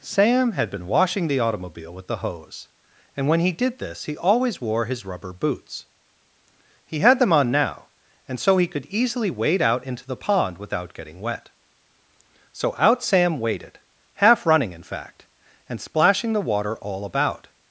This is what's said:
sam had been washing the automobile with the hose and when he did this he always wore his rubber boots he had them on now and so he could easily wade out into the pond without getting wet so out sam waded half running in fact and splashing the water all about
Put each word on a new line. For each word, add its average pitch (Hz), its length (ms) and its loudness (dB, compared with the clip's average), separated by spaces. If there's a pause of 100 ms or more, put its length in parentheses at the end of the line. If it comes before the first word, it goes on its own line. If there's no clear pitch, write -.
sam 240 500 2
had 120 180 -2
been 90 160 -8
washing 170 400 2
the 139 120 2
automobile 90 540 -4
with 92 140 -12
the 117 100 -2
hose 87 520 -8 (460)
and 139 120 0
when 160 120 4
he 180 120 2
did 247 260 -2
this 85 280 -8
he 151 120 -6
always 233 420 2
wore 113 260 0
his 110 200 -6
rubber 92 260 -8
boots 98 540 -4 (1000)
he 151 180 -6
had 240 180 6
them 226 120 4
on 139 200 4
now 131 380 -2 (380)
and 127 120 -6
so 190 180 4
he 180 80 4
could 143 220 -6
easily 226 420 -2
wade 135 320 0
out 123 240 2
into 127 220 -6
the 127 100 -6
pond 101 400 0
without 92 380 -6
getting 80 260 -12
wet 110 300 -6 (1000)
so - 280 -4
out 196 240 4
sam 175 360 2
waded 110 400 -4 (360)
half 220 320 4
running 143 260 4
in 85 80 -14
fact - 460 -12 (420)
and 117 100 -6
splashing 185 540 2
the 214 80 0
water 107 380 0
all 101 260 -6
about 120 440 -2 (220)